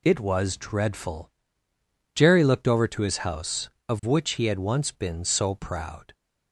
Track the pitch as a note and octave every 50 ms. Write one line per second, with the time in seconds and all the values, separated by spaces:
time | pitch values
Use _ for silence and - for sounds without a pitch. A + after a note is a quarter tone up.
0 | _ E3 F#3+ C3 G#2+ G2 F#2 F#2 G2+ F#2+ - - - - - G2+ G#2 A2 G#2 -
1 | - F#2 D#2+ D#2 - _ _ _ _ _ _ _ _ _ _ _ _ _ _ _
2 | _ _ _ - C#3+ E3 F3+ F3+ D#3 C3+ C3 - - B2+ A#2+ A2+ A#2 A2 - -
3 | G#2+ G2 - - - F#2 E2 D#2 - - - - - - _ _ _ - A#2+ G2+
4 | - A2+ C3+ E3 D#3 - - - A#2 A2 G2+ F#2+ F#2 G2+ A#2+ D3 C#3+ - - _
5 | G2+ F2+ E2 E2 F2+ - - - G#2+ F#2+ G2 - - - F#2 E2+ E2 D2 - -
6 | - - - _ _ _ _ _ _ _